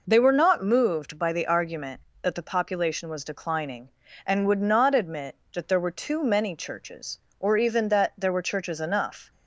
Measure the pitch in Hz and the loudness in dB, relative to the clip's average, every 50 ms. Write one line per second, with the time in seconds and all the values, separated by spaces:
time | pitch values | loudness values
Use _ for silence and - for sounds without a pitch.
0 | _ 180 214 233 247 262 269 277 320 359 349 - 196 202 233 254 254 202 170 156 | _ 4 4 6 6 6 6 6 6 4 4 2 2 2 2 4 4 2 0 -2
1 | 147 - 156 151 170 165 165 170 165 - 170 170 170 165 165 156 143 135 131 - | -4 -8 -6 -4 -2 -2 0 -2 0 0 0 0 0 -2 -6 -8 -8 -8 -10 -12
2 | - _ _ - - 185 - 175 160 - - 180 175 - 185 175 175 165 160 - | -18 _ _ -4 -4 -4 -4 -4 -10 -4 -2 -2 -2 -2 -2 -2 -2 -2 -2 -4
3 | - 160 160 151 - - 147 - - 170 160 156 151 139 127 117 123 131 _ _ | -8 -8 -8 -8 -8 -10 -12 -10 -6 -4 -4 -4 -4 -6 -10 -14 -16 -20 _ _
4 | _ - - - - - 196 202 202 196 202 196 202 208 214 226 254 277 277 254 | _ -20 -20 -10 -4 -2 0 0 2 2 2 2 2 2 4 4 4 4 4 2
5 | 185 160 160 147 139 135 - _ _ _ - 175 165 - 190 180 175 175 170 - | 0 0 -6 -8 -8 -10 -12 _ _ _ -8 -8 0 2 0 2 2 -2 -4 -6
6 | - - 302 320 320 240 208 208 220 202 170 - - - 117 98 - - - - | -6 -4 -2 0 0 2 2 2 0 -2 -6 -8 -10 -12 -12 -12 -12 -16 -16 -14
7 | - - - _ _ _ _ _ 185 202 214 214 240 233 220 233 220 208 208 202 | -12 -14 -14 _ _ _ _ _ 0 0 2 2 2 2 0 0 0 2 4 2
8 | 196 - _ - 196 190 180 180 175 - - 196 180 - 165 151 160 165 196 208 | 2 2 _ -2 -2 0 0 0 -2 -2 -4 -4 -4 -4 -6 -4 -4 -2 -2 -2
9 | 143 - - - - _ _ _ _ | -2 -4 -8 -16 -20 _ _ _ _